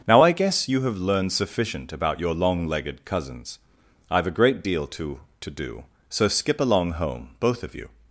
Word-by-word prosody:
Now 110 +1 +10
I 170 - +9
guess 195 +1 +1
you 130 0 +1
have 125 -6 -2
learned 95 0 0
sufficient 100 - -2
about - - -2
your 85 -1 -1
long 90 0 0
legged 75 -2 -5
cousins. 65 -2 -7 0.5
I've 90 0 +2
a 95 - -5
great 120 +1 +4
deal 90 -7 -2
to 70 -1 -8 0.2
to - - -9
do, - - -9 0.3
so 105 - +3
skip 150 +7 +1
along 95 -10 +3
home, 70 -6 -6
both 120 0 +1
of - - -10
you." - - -12
95 Hz, 195 wpm, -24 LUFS, 80-120 Hz, 0.5 s, Now